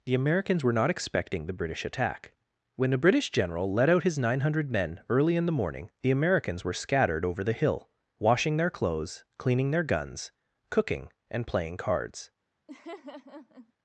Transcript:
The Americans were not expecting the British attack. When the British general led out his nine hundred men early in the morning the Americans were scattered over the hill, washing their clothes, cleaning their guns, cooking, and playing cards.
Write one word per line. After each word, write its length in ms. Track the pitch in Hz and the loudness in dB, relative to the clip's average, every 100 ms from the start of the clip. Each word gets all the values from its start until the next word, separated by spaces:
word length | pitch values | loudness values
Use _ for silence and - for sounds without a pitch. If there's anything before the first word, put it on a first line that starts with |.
The 100 | - | 0
Americans 480 | 127 139 180 - 180 | 0 2 0 0 2
were 100 | 127 | 2
not 160 | 113 135 | 2 2
expecting 560 | 175 - - - 90 | 0 -2 -4 -2 -6
the 80 | 78 | -6
British 320 | 92 85 78 | -6 -6 -4
attack. 480 | - - 113 - - _ _ _ _ | -8 -2 -4 -4 -16 _ _ _ _
When 140 | - 127 | -2 0
the 80 | 131 | 4
British 320 | 165 277 - | 4 4 0
general 420 | - 90 85 95 | -2 0 -2 0
led 180 | 101 139 | 2 4
out 140 | 180 | 4
his 140 | 185 147 | 2 0
nine 220 | 117 135 | 0 2
hundred 320 | 151 156 143 | 0 0 0
men 300 | 110 82 85 - | 0 -2 -6 0
early 260 | 123 156 | 2 4
in 100 | 170 | 2
the 60 | 170 | 2
morning 400 | 156 90 67 - _ | 0 -2 -4 -12 _
the 80 | 127 | 0
Americans 540 | 131 160 190 - 87 | 2 2 2 0 -4
were 100 | 90 | -4
scattered 500 | 87 - 135 104 80 | -4 0 2 2 2
over 200 | 90 87 | 0 0
the 100 | 101 | -2
hill, 360 | 113 151 78 - _ _ _ | 2 2 0 -8 _ _ _
washing 400 | 107 120 160 151 | 2 4 2 0
their 140 | 170 | -2
clothes, 520 | - 92 80 80 - _ - | 0 -2 0 -4 -10 _ -4
cleaning 320 | 127 123 135 | 0 2 2
their 140 | 160 | 0
guns, 480 | 156 85 69 64 - _ _ _ _ | 0 -2 -2 -12 -14 _ _ _ _
cooking, 400 | - 214 71 67 _ _ | 0 0 -4 -6 _ _
and 160 | 117 | -6
playing 320 | 117 101 82 90 | -2 -2 -4 -6
cards. 540 | - 85 58 - - _ _ _ - 277 330 339 269 277 - 294 247 247 226 _ | -2 -2 -2 -12 -20 _ _ _ -20 -20 -16 -16 -16 -20 -20 -20 -20 -20 -20 _